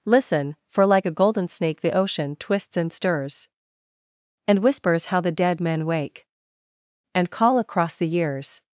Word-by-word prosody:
Listen, 170 - +2
for 195 -1 +3
like 195 -1 +4
a 180 - -1
golden 190 +2 +2
snake 160 -2 -4
The 165 - +1
Ocean 170 -7 -1
twists 200 -1 -3
and 165 -1 -1
stirs, 145 -7 -3 1.0
And 205 -1 +5
whispers 180 -9 +2
how 180 - +1
the 175 -1 -1
dead 180 +1 +1
men 165 -2 -2
wake 160 -3 -4 0.9
And 180 -1 +1
call 235 +6 +3
across 170 -7 -2
the 170 - -1
years. 155 -5 -3
175 Hz, 155 wpm, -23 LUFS, 160-195 Hz, 1.0 s, And